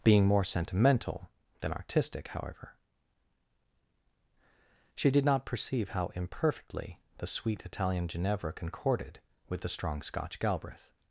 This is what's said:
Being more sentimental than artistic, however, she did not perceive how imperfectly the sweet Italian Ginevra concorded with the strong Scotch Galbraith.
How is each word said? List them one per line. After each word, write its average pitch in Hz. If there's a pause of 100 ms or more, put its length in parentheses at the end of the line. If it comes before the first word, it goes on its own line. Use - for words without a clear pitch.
Being 104
more 98
sentimental 104 (320)
than 82
artistic, -
however, - (2250)
she -
did 135
not 135
perceive 117
how 90
imperfectly 85 (180)
the 90
sweet -
Italian 92
Ginevra 87
concorded - (300)
with 92
the -
strong 76
Scotch -
Galbraith. - (180)